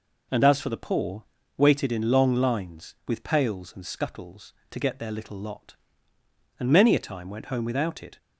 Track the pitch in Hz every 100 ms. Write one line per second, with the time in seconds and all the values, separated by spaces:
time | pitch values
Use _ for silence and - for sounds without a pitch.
0 | _ _ _ 123 139 139 123 117 - 180
1 | 95 104 _ _ _ - 143 147 127 113
2 | 110 131 131 123 131 113 90 80 - _
3 | - 113 - 156 127 95 90 - - -
4 | 139 - 90 101 - _ _ 131 135 -
5 | 110 107 - 98 107 101 - _ _ _
6 | _ _ _ _ _ _ 123 160 226 170
7 | - 95 90 104 - 123 117 120 165 160
8 | 78 - _